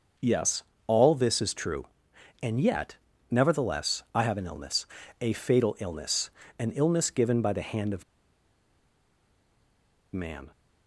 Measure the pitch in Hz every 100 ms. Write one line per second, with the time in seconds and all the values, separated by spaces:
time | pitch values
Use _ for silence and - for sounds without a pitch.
0 | _ _ 123 92 - - _ _ - 113
1 | 135 147 120 - 107 - 95 71 - _
2 | _ - - _ 120 113 214 80 76 -
3 | _ _ _ 120 135 147 113 76 - -
4 | _ 113 123 101 87 76 71 - - -
5 | - - 117 104 - 123 110 - 95 78
6 | - - - - - - 113 143 156 170
7 | - - 117 120 104 95 85 110 104 98
8 | - _ _ _ _ _ _ _ _ _
9 | _ _ _ _ _ _ _ _ _ _
10 | _ 95 82 76 67 _ _ _